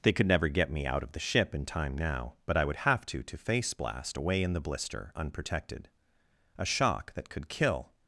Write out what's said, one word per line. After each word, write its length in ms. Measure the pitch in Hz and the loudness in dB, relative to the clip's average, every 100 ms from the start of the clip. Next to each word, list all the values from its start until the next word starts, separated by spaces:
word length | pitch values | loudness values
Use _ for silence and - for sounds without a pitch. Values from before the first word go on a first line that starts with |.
They 100 | 117 | 4
could 140 | 92 98 | 6 6
never 200 | 90 80 | 6 6
get 240 | 73 78 | 4 2
me 140 | 73 | 0
out 180 | 69 69 | 0 0
of 80 | 69 | -2
the 80 | - | -6
ship 340 | - 123 98 | 0 2 2
in 120 | 76 | -2
time 300 | 73 85 73 | -4 -2 -2
now 380 | 67 80 65 60 - | 0 0 -2 -6 -10
but 120 | - 80 | 0 2
I 80 | |
would 120 | 73 73 | 2 0
have 280 | 143 123 - | 0 0 -2
to 140 | 67 | -8
to 160 | - - | -8 -8
face 360 | - 120 117 | -2 0 0
blast 460 | - 60 57 - - | -4 -6 -6 -8 -4
away 240 | 78 95 | 0 2
in 120 | 90 | 2
the 80 | 87 | 0
blister, 500 | 76 69 - - - | -2 -4 -6 -8 -10
unprotected. 720 | - 78 - - 78 - - - _ _ _ _ _ _ - | -6 -6 -6 -4 -6 -6 -14 -14 _ _ _ _ _ _ -6
A 80 | |
shock 480 | - - 127 60 - | -4 2 2 0 -6
that 140 | - - | -12 -8
could 200 | - 69 | -10 -8
kill... 420 | - 143 71 - _ | 0 0 0 -6 _